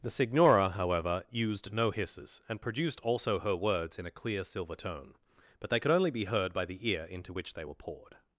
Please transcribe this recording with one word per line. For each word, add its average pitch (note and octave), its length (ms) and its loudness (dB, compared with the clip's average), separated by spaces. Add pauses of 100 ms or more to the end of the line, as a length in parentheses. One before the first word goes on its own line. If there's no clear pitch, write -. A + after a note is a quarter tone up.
The A#2+ 60 -4
signora A#2+ 600 6
however F2+ 580 0
used A2 420 -2
no A2 200 2
hisses, - 580 -6
and A2 140 -6
produced B2+ 400 -4
also A2+ 360 0
her F#2+ 180 0
words F2 420 0
in F2 80 -8
a - 160 -12
clear G2+ 240 -2
silver E2 300 -6
tone, C#2+ 400 -10 (440)
but - 100 -8
they A#2 100 2
could C#3 120 2
only F3+ 180 4
be A#2 140 -2
heard F#2 300 2
by F#2 100 0
the F#2 260 -2
ear E2 140 0
into F2+ 300 -10
which F2+ 240 -8
they E2 100 -6
were C#2+ 120 -8
poured. - 420 -12 (220)